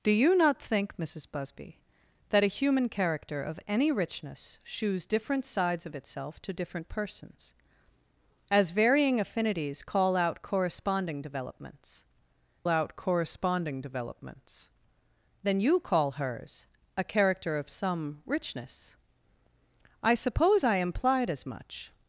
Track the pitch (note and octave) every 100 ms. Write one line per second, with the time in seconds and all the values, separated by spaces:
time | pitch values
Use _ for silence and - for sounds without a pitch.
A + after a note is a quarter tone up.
0 | G#3+ G#3 C#4+ F#4 D#4 - - G#3 G3+ -
1 | D#3+ D#3 - D3 C#3 - - - _ _
2 | _ _ _ G#3 G3+ - C#4 C4+ B3 -
3 | F3+ D#3 - C#3+ - D#3+ - G#3 D4+ A#3+
4 | E3+ - C#3+ C#3 - - - - G#3+ F#3
5 | - G#3+ - C#4 - - F3+ F3 D#3 D3
6 | - - C#3 - - F3+ F3 E3+ E3 -
7 | G#3 - - - - _ _ _ _ _
8 | _ _ _ _ _ G3+ F3+ F#3 A3+ C#4+
9 | C#4 B3 G3 - A3 F3+ D3 C#3 - G3
10 | F#3+ F#3 E3+ - - G3 F3+ - - F#3+
11 | F3+ C#3+ C#3+ C#3 B2+ - C#3 C#3+ - -
12 | _ _ _ _ _ _ F3 E3 D#3 -
13 | - F3 D#3+ - F#3 F3+ D#3+ C3+ C3 C3
14 | A#2+ - C3 C3+ - - - _ _ _
15 | _ _ _ _ G3+ G3 A3+ F4 - E3+
16 | C#3+ C#3+ C3+ A#2 - - - _ _ -
17 | F#3 G#3+ G3 F#3 E3+ D3+ C#3+ - G3 E3+
18 | D3+ D3 - D4+ - C3 A#2+ - - -
19 | _ _ _ _ _ _ _ _ _ _
20 | A3 A#3+ B3 - E4+ G#4 B3+ F#3+ F3+ -
21 | B3+ C4 A#3+ D3 C3+ A2+ - - - _